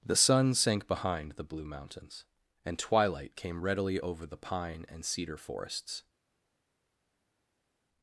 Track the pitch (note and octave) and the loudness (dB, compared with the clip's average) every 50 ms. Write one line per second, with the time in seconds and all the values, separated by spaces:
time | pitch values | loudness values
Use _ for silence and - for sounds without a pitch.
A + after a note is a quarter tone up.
0 | _ - F2+ - - - C3 C3 C3 C3 B2 - - A#2 G#2+ G2+ - - F#2 - | _ 2 4 6 6 8 8 6 6 6 4 4 4 4 4 2 2 0 -2 0
1 | - F#2 F2 D#2+ D2+ D2+ - - D#2+ D2+ D#2+ D#2+ D#2 D2+ D2 C#2+ C#2+ - - - | 2 0 0 0 -4 -8 -10 -10 -10 -8 -8 -8 -8 -8 -10 -10 -12 -12 -14 -16
2 | D2 C#2 - - - _ _ _ _ _ _ _ _ E2+ F2 - - - A2 A2 | -14 -14 -16 -18 -18 _ _ _ _ _ _ _ _ -6 -4 -4 0 4 6 6
3 | G#2 G2 E2 C#2+ C#2 - _ - - F#2 F2 E2+ F2 F#2+ G2 G2 G2 F#2+ F#2+ F#2+ | 6 6 2 -2 -8 -12 _ -8 -6 -6 -4 -2 0 0 0 2 0 0 0 0
4 | - F2+ E2+ D#2+ E2+ D2+ D#2+ - - - F#2 F2+ F2 E2 E2 E2 E2 - - E2 | -2 -4 -6 -6 -8 -12 -12 -14 -6 -4 -4 -4 -4 -6 -8 -10 -12 -14 -14 -8
5 | D#2+ - - - F2 D#2 D2+ - - - A#1 G1+ G1+ - - - - - - - | -6 -6 -4 -4 -4 -6 -8 -10 -8 -8 -6 -6 -6 -6 -8 -10 -8 -10 -12 -12
6 | _ _ _ _ _ _ _ _ _ _ _ _ _ _ _ _ _ _ _ _ | _ _ _ _ _ _ _ _ _ _ _ _ _ _ _ _ _ _ _ _
7 | _ _ _ _ _ _ _ _ _ _ _ _ _ _ _ _ _ _ _ _ | _ _ _ _ _ _ _ _ _ _ _ _ _ _ _ _ _ _ _ _